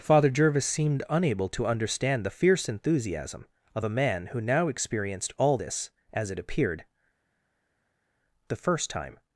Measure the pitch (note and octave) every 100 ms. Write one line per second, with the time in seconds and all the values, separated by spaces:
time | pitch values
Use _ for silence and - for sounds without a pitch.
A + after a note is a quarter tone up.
0 | - D#3 C#3+ C3 D#3 C#3+ - - D3+ C#3
1 | - D#3+ E3+ G2 F#2+ - A2+ A2+ A2 -
2 | B2+ C3+ G2 - F3+ F#3+ - G#2 D3 D#3+
3 | A2+ D#2+ C2+ - - _ _ A2+ G#2 A2+
4 | C#3 F2+ F2 B2 A2+ C#3+ E3+ - - A2+
5 | G2 F#2 - - C3+ C3 F2+ - - _
6 | _ A2 G#2 F#2 - - A2+ D#2+ - _
7 | _ _ _ _ _ _ _ _ _ _
8 | _ _ _ _ _ - - E3 - F2
9 | C2+ - _